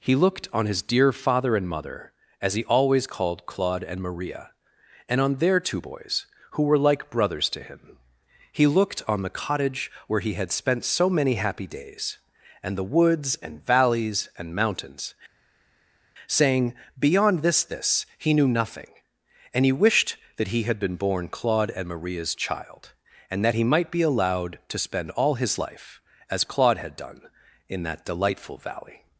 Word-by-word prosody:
He 130 - +4
looked 185 +7 +2
on 115 - 0
his 100 -3 0
dear 125 +7 +4
father 125 -2 +1
and 95 -4 -1
mother, 80 -3 -8 0.3
as 100 0 0
he 115 +1 -2
always 135 +1 +4
called 90 -8 -4
Claude 90 -1 -3
and 90 +1 -7
Maria, 90 0 -8 0.6
and 125 +2 +2
on 135 0 +2
their 180 +6 +4
two 180 - -3
boys, 420 -5 -4 0.3
who - - -3
were 150 0 +5
like 145 0 +2
brothers 105 -10 +1
to - - -6
him; - - -18 0.6
he 150 - +5
looked 190 +7 +2
on 105 -3 0
the 95 0 -6
cottage 140 -2 -2 0.2
where 105 -1 0
he 110 - -3
had 95 -4 -4
spent 125 +2 0
so 180 +2 +3
many 145 -8 +2
happy 100 -2 -3
days, 90 - -7 0.4
and 95 +1 -5
the 95 - -2
woods 155 - +3
and 80 -2 -13
valleys 115 -5 +3
and 85 0 -10
mountains, 105 -2 -3 1.1
saying, 130 -5 +3 0.2
beyond 180 +7 +4
this 170 +1 +4
this - - +1
he 155 - +1
knew 150 -2 +5
nothing; 115 -3 -1 0.6
and 130 +2 +3
he 135 - +5
wished 215 +12 +5 0.2
that 95 - -3
he 115 - +2
had 115 -1 -1
been 95 -3 -2
born 95 -2 -2
Claude 110 0 0
and 95 -2 -6
Maria's 85 -1 -4
child, - - -6 0.4
and 95 +3 -3
that 115 0 +3
he 115 - +2
might 160 +7 +3
be 170 0 0
allowed 90 - 0
to - - -5
spend - - -3
all 150 - +1
his 125 -4 -1
life, - - -9 0.3
as - - +2
Claude - - +3
had - - -10
done, - - -13 0.5
in 95 -2 -6
that 80 -2 -7
delightful 95 +3 -2
valley. - - -12
115 Hz, 175 wpm, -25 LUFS, 95-145 Hz, 1.1 s, were